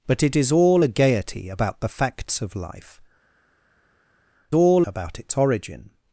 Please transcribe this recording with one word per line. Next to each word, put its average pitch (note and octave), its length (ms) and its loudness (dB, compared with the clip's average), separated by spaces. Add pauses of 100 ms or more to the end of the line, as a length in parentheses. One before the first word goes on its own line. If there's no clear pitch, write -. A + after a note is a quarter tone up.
But C3 160 0
it C#3+ 120 0
is C#3 160 2
all F3 320 4
a D#3 60 4
gaiety A2+ 640 0
about F#2+ 320 -4
the G#2+ 80 -4
facts - 520 -6
of G2+ 140 -8
life, - 460 -14 (1500)
all F3 320 4
about F2+ 340 -10
its - 180 -8
origin. G2+ 560 -2 (200)